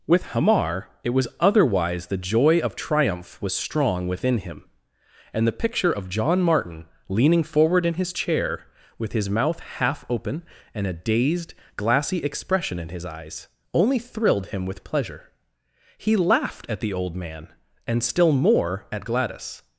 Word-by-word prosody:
With 175 +2 +4
Hamar 100 - +2 0.2
it 120 - -1
was 130 0 +2
otherwise 95 - +3
the 95 - -2
joy 115 - +4
of - - -3
triumph 115 - -1
was 100 -1 -2
strong 105 -13 0
within 115 +7 0
him, 90 -3 -12 0.6
and 110 +1 +1
the 115 - -2
picture 225 -6 +2
of 95 - -5
John 140 - +1
Martin, 90 - 0 0.2
leaning 145 - +4
forward 160 +3 +3
in 170 - +2
his 180 +1 -2
chair, - - -1 0.3
with 110 -2 -5
his 105 -4 -1
mouth 145 +11 0
half 130 +4 -2
open 125 - -3 0.3
and 100 -3 -3
a 95 - -3
dazed, 120 - 0 0.2
glassy 135 - +1
expression 145 - -1
in 80 -1 -8
his 90 0 -8
eyes, 80 -2 -10 0.3
only 240 +9 +4
thrilled 220 - 0
him 95 -3 -5
with 95 +1 -7
pleasure; - - -4 0.7
he 220 +1 +2
laughed 180 -4 +2
at 110 -4 -4
the 105 0 -3
old 90 -2 -4
man, 80 -3 -9 0.3
and 115 0 -1
still 160 +8 +4
more 95 - +2
at 105 -1 -6
Gladys. 120 +2 -3
120 Hz, 160 wpm, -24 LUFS, -, 0.7 s, With